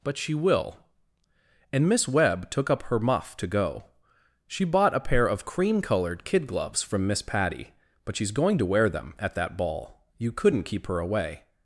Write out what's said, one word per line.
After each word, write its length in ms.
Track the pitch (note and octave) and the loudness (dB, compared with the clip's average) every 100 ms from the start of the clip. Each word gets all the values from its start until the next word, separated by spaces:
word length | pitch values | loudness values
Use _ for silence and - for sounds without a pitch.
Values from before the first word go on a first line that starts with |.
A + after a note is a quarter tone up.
"But 140 | C#3 C#3 | -6 -6
she 160 | - | -4
will." 520 | D3+ F3+ A#2 - - _ _ _ _ _ _ _ _ _ | 0 2 2 0 -12 _ _ _ _ _ _ _ _ _
And 160 | C3+ E3 | 2 4
Miss 200 | A#3+ - | 2 2
Webb 420 | C#3+ C#3+ F2 F2+ | 4 4 2 -4
took 200 | - C#3 | -4 0
up 140 | C#3+ | -2
her 160 | - A#2 | 0 0
muff 380 | A#2+ B2+ - - | 2 0 -2 -8
to 100 | F#2+ | -2
go. 380 | G2+ F2+ A#1+ - _ _ _ _ _ _ | 0 -2 -4 -14 _ _ _ _ _ _
"She 160 | - | -4
bought 320 | F#3 F3+ G3+ | 0 2 2
a 40 | C3+ | 2
pair 280 | - B2+ A2+ | 2 4 4
of 180 | G2+ | 0
cream 360 | - - G3 A3 | -4 -2 0 0
colored 440 | - F#2+ F2 E2+ | 0 0 0 -6
kid 220 | - F#3+ D3+ | 0 -2 0
gloves 340 | F2 D#2 - | -4 -2 -4
from 260 | - G2+ F#2+ | -2 0 0
Miss 140 | G2+ | 0
Patty, 520 | - G#2+ F#2 - - _ _ _ | -2 -2 -2 -4 -14 _ _ _
but 120 | - | -8
she's 160 | - G2+ | -4 -2
going 260 | A2 F3+ F#3+ | 0 2 2
to 80 | |
wear 240 | F#2 G2+ A2 | 2 4 4
them 240 | D#2+ - - | 2 -8 -6
at 160 | G2+ | -4
that 220 | - E2+ F2 | -2 -4 -2
ball. 480 | F2 D#2 - - _ _ | -4 -4 -10 -20 _ _
You 140 | A#2 | -6
couldn't 320 | - G#3 A#2+ | 2 2 2
keep 240 | - G2+ - | -2 -6 -4
her 120 | F2+ | -4
away." 440 | F2 G#2 D#2 D2+ _ _ | 0 -2 -2 -8 _ _